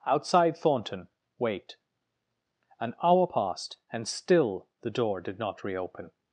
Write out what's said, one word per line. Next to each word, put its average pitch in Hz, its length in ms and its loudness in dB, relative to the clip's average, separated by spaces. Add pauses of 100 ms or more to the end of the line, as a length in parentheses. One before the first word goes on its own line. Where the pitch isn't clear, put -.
Outside 156 520 2
Thornton 104 500 0 (300)
wait. 110 380 -2 (1040)
An 120 240 -6
hour 175 240 6
passed 101 520 -4 (140)
and 117 160 -6
still 127 600 0 (140)
the 117 100 -6
door 104 300 -2
did 98 180 -10
not 104 240 -6
reopen. 92 480 -8 (220)